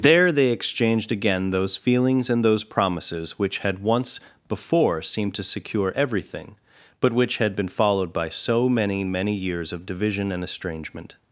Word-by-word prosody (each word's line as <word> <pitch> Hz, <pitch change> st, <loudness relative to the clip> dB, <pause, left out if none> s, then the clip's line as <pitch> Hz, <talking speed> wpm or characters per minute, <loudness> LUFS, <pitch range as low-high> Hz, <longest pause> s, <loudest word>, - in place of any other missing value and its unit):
There 175 Hz, +5 st, +8 dB
they 140 Hz, -4 st, +4 dB
exchanged 115 Hz, -2 st, 0 dB
again 95 Hz, -4 st, 0 dB
those 95 Hz, 0 st, 0 dB
feelings 125 Hz, +4 st, +2 dB
and 120 Hz, -1 st, +1 dB
those 110 Hz, -1 st, +4 dB
promises 85 Hz, -5 st, -1 dB
which 100 Hz, -2 st, -1 dB
had 100 Hz, -1 st, -3 dB
once 120 Hz, +3 st, 0 dB, 0.3 s
before 80 Hz, -1 st, +1 dB
seemed 100 Hz, -3 st, -3 dB
to 100 Hz, -, -4 dB
secure 95 Hz, 0 st, -2 dB
everything, 125 Hz, -9 st, -3 dB, 0.4 s
but 125 Hz, -, +3 dB
which 125 Hz, +1 st, +1 dB
had 105 Hz, -4 st, 0 dB
been 100 Hz, -2 st, -2 dB
followed 95 Hz, -3 st, +1 dB
by 85 Hz, -1 st, -2 dB
so 120 Hz, +8 st, +1 dB
many, 100 Hz, -5 st, +1 dB
many 95 Hz, +2 st, -1 dB
years 90 Hz, -4 st, -4 dB
of 90 Hz, 0 st, -9 dB
division 100 Hz, +1 st, -2 dB
and 90 Hz, -1 st, -4 dB
estrangement. 80 Hz, -3 st, -9 dB
100 Hz, 165 wpm, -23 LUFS, 95-115 Hz, 0.4 s, There